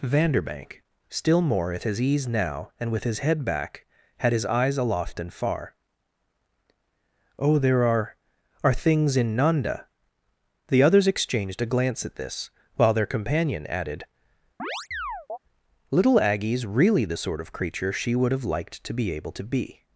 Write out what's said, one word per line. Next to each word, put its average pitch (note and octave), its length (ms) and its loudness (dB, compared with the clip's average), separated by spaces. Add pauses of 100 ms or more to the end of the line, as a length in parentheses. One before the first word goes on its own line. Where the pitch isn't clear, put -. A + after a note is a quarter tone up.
Vanderbank, A#2+ 760 0 (280)
still E3 320 2
more F#2 320 0
at F2+ 100 -8
his G#2+ 160 -2
ease C#3 260 0
now F2 440 -2 (100)
and A#2 100 -4
with A2+ 140 -2
his A2+ 160 -2
head D3+ 240 -2
back, D2+ 420 -6 (320)
had A#2+ 140 2
his A2 140 0
eyes C3 320 0
aloft G2+ 420 -2
and E2+ 120 -6
far. E2+ 420 -6 (1600)
"Oh D3+ 200 2
there C3 280 4
are A#2 300 0 (480)
are B2+ 100 4
things D3+ 440 2
in A2+ 180 2
Nanda!" C3+ 520 0 (800)
The B2+ 140 6
others F3+ 240 6
exchanged G2+ 540 -2
a - 60 0
glance B2 400 -2
at - 100 -8
this, - 340 -10 (260)
while A2+ 180 4
their G#2+ 120 2
companion A#2 600 -2
added: D#2+ 400 -6 (1900)
"Little G#3+ 280 4
Aggie's G#2+ 460 0
really C3 400 4
the E2 100 -4
sort E2 240 -4
of - 140 -10
creature F#2 400 -4
she A#2 200 -2
would B2 200 2
have C3+ 100 -4
liked E2+ 400 -6
to - 80 -10
be A2+ 220 -2
able D#2 180 -6
to G2 120 -10
be." B2+ 420 -4 (100)